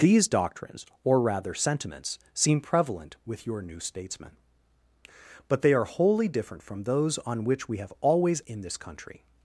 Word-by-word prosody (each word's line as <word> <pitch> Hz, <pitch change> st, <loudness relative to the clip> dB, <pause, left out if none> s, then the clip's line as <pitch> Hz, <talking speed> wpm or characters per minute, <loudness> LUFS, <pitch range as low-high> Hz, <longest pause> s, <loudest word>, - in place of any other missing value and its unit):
These 200 Hz, +5 st, +8 dB
doctrines, 90 Hz, -1 st, -2 dB, 0.2 s
or 130 Hz, -1 st, +5 dB
rather 100 Hz, -5 st, -1 dB
sentiments, 100 Hz, -, -2 dB, 0.2 s
seem 150 Hz, -1 st, +4 dB
prevalent 120 Hz, -, -1 dB
with 115 Hz, -3 st, -10 dB
your 110 Hz, -3 st, -5 dB
new 85 Hz, -3 st, -13 dB
statesmen. 95 Hz, +2 st, -9 dB, 1.2 s
But 135 Hz, -1 st, +1 dB
they 145 Hz, -2 st, +7 dB
are 120 Hz, -5 st, +3 dB
wholly 210 Hz, -, +3 dB
different 110 Hz, -, -6 dB
from 100 Hz, -1 st, -11 dB
those 145 Hz, +4 st, +1 dB
on 120 Hz, -2 st, -5 dB
which 130 Hz, +2 st, -1 dB
we 110 Hz, -, -3 dB
have 100 Hz, -2 st, -11 dB
always 170 Hz, -1 st, +4 dB
in 110 Hz, -3 st, -11 dB
this 90 Hz, -2 st, -6 dB
country. -, -, -16 dB
120 Hz, 165 wpm, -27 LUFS, 100-150 Hz, 1.2 s, These